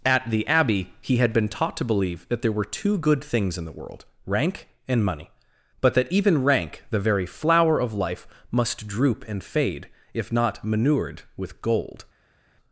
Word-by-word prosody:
At 130 -2 +3
the 110 -1 0
Abbey 115 - +3
he 130 - 0
had 120 -1 +3
been 110 -2 +2
taught 160 +10 -3
to - - -2
believe 95 -7 -1
that 120 -1 -2
there 115 -3 +2
were 105 -1 -1
two 205 - -1
good 150 -3 +2
things 105 - -1
in 85 - -6
the 80 - -10
world, - - -14 0.2
rank - - -1 0.2
and 120 -4 +2
money; 90 -7 -3 0.5
but - - +4
that 130 +7 +2
even 190 -9 +4
rank, 140 -2 +1
the 110 -3 0
very 100 -3 +1
flower 160 - +3
of 120 -3 -2
life, 100 - -3 0.2
must 115 -2 -1
droop 125 +4 0
and 100 -3 -6
fade - - -2 0.3
if - - -4
not 120 -3 +1
manured 110 +7 0 0.2
with - - -9
gold. - - -2
120 Hz, 185 wpm, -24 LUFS, 105-140 Hz, 0.5 s, but